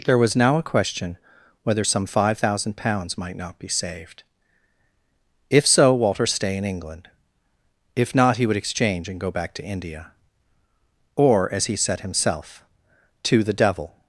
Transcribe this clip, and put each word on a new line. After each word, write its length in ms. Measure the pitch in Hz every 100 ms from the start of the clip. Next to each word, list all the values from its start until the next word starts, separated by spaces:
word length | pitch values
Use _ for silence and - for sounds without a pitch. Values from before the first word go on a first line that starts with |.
There 120 | - 123
was 180 | 117
now 220 | 123 123 156
a 60 |
question 540 | - 113 95 - 90 87 _ _ _ _
whether 220 | - 107
some 240 | 104 95 95
five 320 | 107 101
thousand 400 | 107 110 104 -
pounds 420 | 104 117 104 87 -
might 200 | 90 90
not 220 | 87 -
be 100 | 95
saved. 540 | - 90 82 85 - _ _ _ _ _ _ _ _ _ _ _ _ _
If 160 | 139
so, 280 | - - 135
Walter 340 | 127 107 95 117
stay 300 | - 98 98
in 80 |
England; 440 | 101 92 80 80 - _ _ _ _ _ _ _ _
if 180 | - 120
not, 240 | 135 127 120
he 80 |
would 120 | 117 104
exchange 500 | - - 110 90 85
and 140 | 92
go 100 | 95
back 220 | 87 85
to 80 | -
India; 480 | 95 98 85 78 85 _ _ _ _ _ _ _ _ _ _
"or," 380 | - 143 104 92
as 140 | 98 -
he 100 | 101
said 240 | - 92
himself, 640 | 95 - - 80 - - _ _ _ _ _ _
"to 200 | - 117
the 100 | 107
Devil." 420 | 104 107 90 76 _